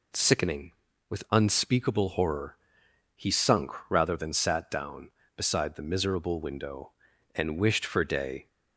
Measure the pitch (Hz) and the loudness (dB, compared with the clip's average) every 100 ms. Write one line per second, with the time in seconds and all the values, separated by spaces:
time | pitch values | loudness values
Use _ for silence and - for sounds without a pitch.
0 | _ - - 131 87 71 78 _ _ _ | _ -2 2 2 2 -2 -10 _ _ _
1 | _ 101 - 113 107 - - 123 - 107 | _ -10 2 4 4 2 2 0 2 0
2 | 95 - 90 73 71 - _ _ _ _ | 0 0 0 0 -6 -14 _ _ _ _
3 | _ _ 101 - - 110 67 - - 90 | _ _ -4 0 4 4 2 -10 0 2
4 | 80 82 78 - - 82 - 76 71 69 | 2 0 -2 -2 0 -2 -2 -6 -6 -12
5 | 71 _ _ - - 87 76 78 76 92 | -16 _ _ -6 -2 0 -2 -4 -4 -2
6 | 95 92 85 82 76 69 71 67 - _ | 0 0 -2 -4 -4 -8 -10 -10 -16 _
7 | _ _ _ - 80 80 107 - - 92 | _ _ _ -4 -2 2 2 2 0 0
8 | 78 73 67 65 - _ _ | 0 0 -2 -8 -14 _ _